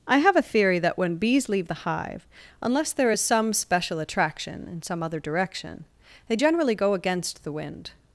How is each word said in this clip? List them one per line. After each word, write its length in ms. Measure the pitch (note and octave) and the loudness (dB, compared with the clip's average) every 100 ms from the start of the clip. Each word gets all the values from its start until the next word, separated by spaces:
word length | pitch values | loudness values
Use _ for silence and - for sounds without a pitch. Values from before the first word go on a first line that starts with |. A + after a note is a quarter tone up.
| - | 4
I 100 | C4+ | 4
have 180 | F4 | 6
a 60 | F4 | 4
theory 380 | B3 A3 G3 F3 | 2 2 4 4
that 180 | E3 - | 2 0
when 180 | F3+ | -2
bees 320 | E3+ G#3+ C4+ B3+ | 0 2 2 2
leave 200 | G3 E3+ | -2 -2
the 60 | |
hive, 480 | D#3+ F3 D#3+ - - _ - - _ | -6 -4 -4 -6 -10 _ -20 -20 _
unless 300 | A#3 C4 D#4 | 0 0 0
there 200 | - B3 | 2 2
is 120 | G#3 | 2
some 320 | - A3+ A3 | 2 2 2
special 460 | G#3 - F3+ - E3 | -2 0 0 0 -6
attraction 680 | D#3 - D#3+ - - - - | -4 0 0 -2 -12 -12 -10
in 120 | E3+ | -10
some 200 | - E3+ | -6 -6
other 160 | E3 D#3+ | -4 -6
direction, 680 | D3+ D#3+ F#3 - - - - _ - - - | -4 -2 -2 -6 -12 -16 -18 _ -20 -20 -4
they 80 | |
generally 400 | A3+ D4 E4+ C#4 | 2 2 4 2
go 200 | G#3+ G3+ | 2 2
against 500 | F#3+ F#3 F3+ E3 - | 2 0 -2 -4 -8
the 80 | - | -8
wind. 400 | D3+ D3 D#3+ - - _ | -8 -8 -12 -18 -20 _